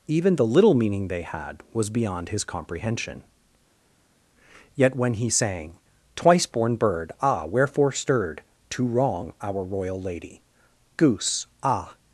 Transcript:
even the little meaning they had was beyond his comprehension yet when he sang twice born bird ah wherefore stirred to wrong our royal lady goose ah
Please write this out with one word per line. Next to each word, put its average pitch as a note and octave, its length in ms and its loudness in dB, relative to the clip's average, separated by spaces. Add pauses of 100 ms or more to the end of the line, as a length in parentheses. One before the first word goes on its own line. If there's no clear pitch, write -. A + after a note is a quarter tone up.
even E3+ 280 2
the C3+ 100 2
little E3+ 280 6
meaning G2+ 340 0
they F2 140 -4
had D#2 400 -12 (120)
was G#2+ 160 -2
beyond G2+ 400 -4
his G#2+ 140 -4
comprehension E2+ 800 -6 (1500)
yet C3 200 2
when B2 200 0
he A#2 120 -4
sang F2+ 520 -4 (380)
twice F3 280 4
born A#2 300 0
bird F#2 460 0
ah A#2 240 0
wherefore C3+ 480 2
stirred G2 480 -2 (300)
to B2+ 160 -2
wrong A#2 560 -2
our G2 200 -4
royal F#2+ 380 -4
lady F2 400 -8 (560)
goose - 480 2 (180)
ah A#2 340 -2 (160)